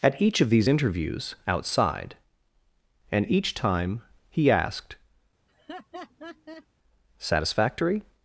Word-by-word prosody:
At 135 0 +4
each 215 +1 +3
of - - +4
these 115 +2 +5
interviews 125 - 0
outside; - - -1 1.0
and 105 0 0
each 195 +1 +1
time 100 -1 -2 0.3
he 145 -4 +3
asked: - - -1 2.2
"Satisfactory?" 190 +5 0
135 Hz, 85 wpm, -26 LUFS, 105-170 Hz, 2.2 s, these